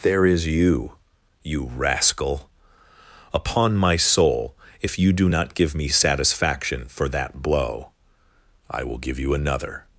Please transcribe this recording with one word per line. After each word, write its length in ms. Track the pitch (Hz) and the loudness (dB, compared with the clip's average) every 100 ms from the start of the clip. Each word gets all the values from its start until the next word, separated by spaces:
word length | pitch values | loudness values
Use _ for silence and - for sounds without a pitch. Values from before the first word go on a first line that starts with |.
There 240 | 90 95 | 2 4
is 220 | 92 87 82 | 4 4 0
you, 460 | 80 87 69 60 - _ _ _ _ | 2 2 2 -4 -16 _ _ _ _
you 280 | 78 76 64 | -8 -8 -8
rascal. 760 | 62 69 64 - - 69 71 - _ _ _ _ - - - - | -4 -2 0 -2 -2 -4 -6 -10 _ _ _ _ -20 -20 -20 -6
Upon 420 | - - 120 113 | -6 -2 2 2
my 220 | 101 92 85 | 4 2 2
soul, 580 | - - 80 60 57 _ - - | 2 4 4 2 -6 _ -20 -8
if 160 | 98 - | -8 2
you 160 | 92 | 2
do 160 | 92 92 | 4 2
not 260 | 82 - | 2 -2
give 220 | - 80 76 | 0 0 0
me 140 | 73 | -2
satisfaction 960 | - 73 69 67 - 80 69 - 64 62 | 0 2 2 0 0 -2 -2 -6 -6 -10
for 220 | - 71 | -4 -4
that 320 | 67 65 69 | -2 -6 -6
blow, 480 | 76 76 60 57 - _ _ _ _ _ _ _ _ | 0 0 0 -6 -12 _ _ _ _ _ _ _ _
I 140 | - | -8
will 140 | 62 58 | -6 -6
give 220 | 64 64 | -6 -4
you 140 | 67 | -2
another." 500 | 71 71 65 - - - | 0 0 -2 -6 -12 -18